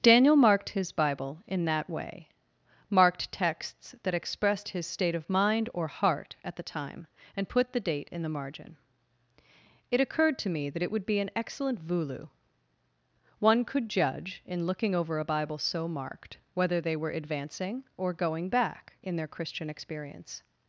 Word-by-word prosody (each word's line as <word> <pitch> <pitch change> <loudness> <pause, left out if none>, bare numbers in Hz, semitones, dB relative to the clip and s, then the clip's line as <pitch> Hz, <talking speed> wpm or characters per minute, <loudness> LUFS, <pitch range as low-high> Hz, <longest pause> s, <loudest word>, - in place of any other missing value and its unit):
Daniel 250 +5 +10
marked 210 -8 +7
his 190 -4 -2
Bible 145 +2 -1
in 185 -3 -1
that 155 -1 0
way - - -7 0.6
marked 180 -2 +6
texts 170 +6 -3
that 185 -2 0
expressed 205 +4 0
his 175 -3 -4
state 175 -3 0
of 170 0 -5
mind 210 +4 +3
or 170 -2 -1
heart 165 -2 0
at 175 - -8
the 175 - -7
time 160 +1 -8 0.3
and 195 -1 -3
put 250 +1 +2
the 245 - 0
date 155 -6 -2
in 170 - -4
the 160 - -3
margin. 145 -1 -8 1.1
It 245 - +4
occurred 315 +1 +3
to 200 - -2
me 145 -4 -2
that 170 +4 -5
it 175 - 0
would 215 -2 -2
be 210 -2 +2
an 200 -1 -2
excellent 230 - -3
voulu. 165 -6 -3 1.1
One 225 +3 +6
could 260 -6 -2
judge 185 0 -1
in 175 -2 -3
looking 185 +1 0
over 165 -2 0
a 155 - 0
Bible 155 0 -2
so 165 +2 -1
marked 140 -5 -8 0.2
whether 180 -1 +2
they 165 -1 -1
were 160 +1 -3
advancing 160 - -5
or 185 -1 -1
going 170 0 -2
back 245 +2 0
in 180 -3 -4
their 155 -2 -4
Christian 165 0 -6
experience." 150 - -9
175 Hz, 170 wpm, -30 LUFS, 160-205 Hz, 1.1 s, Daniel